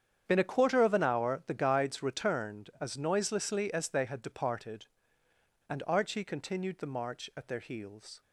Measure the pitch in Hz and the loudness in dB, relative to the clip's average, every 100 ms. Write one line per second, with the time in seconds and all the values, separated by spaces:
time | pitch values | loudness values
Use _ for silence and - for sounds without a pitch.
0 | _ _ - 185 185 - 262 254 226 196 | _ _ 2 4 4 4 4 6 6 6
1 | 143 120 120 131 - 131 139 135 139 - | 4 4 2 -2 -4 0 4 4 2 -2
2 | 135 - 214 147 107 104 101 - 127 135 | -4 0 0 0 -2 -8 -14 -8 -8 -2
3 | 156 196 202 208 - 202 208 - - 147 | 0 0 0 -2 -2 -2 -2 -2 0 0
4 | 127 135 113 - 131 117 117 110 - _ | -2 -4 -10 -4 -2 -2 -8 -12 -14 _
5 | _ _ _ _ _ _ _ 143 - 180 | _ _ _ _ _ _ _ -6 0 0
6 | 208 214 190 151 - 185 185 185 147 127 | 0 -4 -4 -6 -4 -4 -2 -4 -6 -4
7 | 120 120 - - - 123 - 117 101 104 | -4 -8 -12 -14 -6 -8 -6 -8 -8 -14
8 | - - _ | -18 -18 _